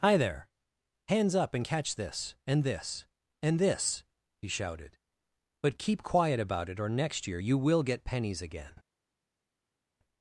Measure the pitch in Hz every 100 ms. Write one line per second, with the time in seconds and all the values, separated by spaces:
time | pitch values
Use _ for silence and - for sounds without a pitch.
0 | 196 196 110 69 - _ _ _ _ _
1 | - 214 202 185 165 127 117 160 143 -
2 | 87 - - - - 147 135 101 - -
3 | - _ _ _ 151 165 190 - - -
4 | _ _ _ _ 101 - 92 80 76 _
5 | _ _ _ _ _ _ 147 - - -
6 | - 180 165 123 98 90 87 92 107 117
7 | 156 - - 87 101 135 135 165 131 123
8 | - 127 110 90 87 82 73 - _ _
9 | _ _ _ _ _ _ _ _ _ _
10 | _ _